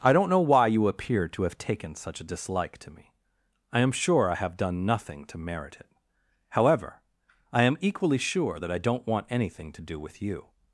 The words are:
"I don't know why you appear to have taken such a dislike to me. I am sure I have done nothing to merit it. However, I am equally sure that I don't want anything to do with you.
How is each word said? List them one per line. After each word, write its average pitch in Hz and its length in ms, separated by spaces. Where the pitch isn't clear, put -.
"I 131 100
don't 185 160
know 185 120
why 139 260
you 110 200
appear 98 400
to - 160
have 87 140
taken - 360
such - 260
a - 40
dislike 87 560
to - 100
me. 78 220
I 120 100
am 131 100
sure 127 400
I 85 40
have 87 220
done 90 280
nothing 90 400
to - 120
merit 82 420
it. - 100
However, 117 540
I 120 100
am 127 180
equally 185 360
sure 127 420
that 85 140
I 90 60
don't 117 280
want 110 240
anything 90 440
to - 80
do 80 180
with 76 220
you. 98 260